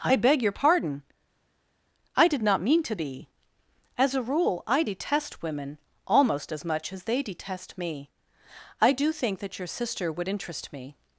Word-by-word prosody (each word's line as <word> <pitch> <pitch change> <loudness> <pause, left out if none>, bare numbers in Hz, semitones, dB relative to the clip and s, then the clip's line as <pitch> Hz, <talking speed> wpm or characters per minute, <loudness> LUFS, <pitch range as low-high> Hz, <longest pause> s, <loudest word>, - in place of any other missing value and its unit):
"I 260 - +5
beg 265 +2 +4
your 210 -3 +2
pardon. 240 - +2 1.1
I - - +9
did 290 -8 0
not 205 -4 +3
mean 305 - +4
to 220 - -3
be. 145 -8 -7 0.7
As 265 +1 +3
a 265 - +1
rule 260 - 0
I 275 +7 +3
detest 290 - -2
women 145 -2 -6 0.3
almost 205 - +3
as 155 +2 -6
much 160 +2 -2
as 190 -1 -10
they 240 +5 0
detest 185 -4 -9
me. 155 -5 -6 0.7
I - - +8
do 285 +3 +1
think 220 -10 -3
that 200 -1 -7
your 180 -2 -6
sister 190 -6 -3
would 175 +3 -5
interest 195 -5 -5
me." 135 +1 -12
200 Hz, 170 wpm, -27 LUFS, 165-265 Hz, 1.1 s, I